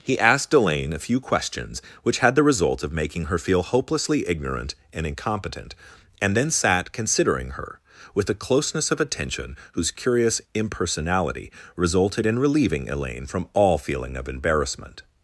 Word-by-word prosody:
He - - 0
asked - - +5
Elaine 75 +1 +3
a 80 - -6
few 125 +2 -1
questions 65 - -3 0.2
which 120 +1 +1
had 120 +3 +5
the 150 - +7
result 145 -4 +3
of - - -5
making 85 -2 -4
her 85 - -1
feel 90 +1 +1
hopelessly 145 - 0
ignorant 70 -7 -4 0.2
and 80 0 -5
incompetent, 100 +7 -6 0.5
and 100 +1 +2
then 130 +7 +2
sat 90 - +3
considering 65 - +1
her - - -12 0.3
with - - 0
a - - +2
closeness 145 +3 0
of 160 - 0
attention 75 - -3 0.2
whose - - 0
curious 120 -2 +2
impersonality 90 -4 -2 0.2
resulted 95 +5 +1
in 110 +2 +2
relieving 140 - +2
Elaine 65 -2 -6
from - - -5
all - - +5
feeling 65 0 -6
of 65 - -9
embarrassment. 65 0 -2
95 Hz, 160 wpm, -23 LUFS, 75-125 Hz, 0.5 s, the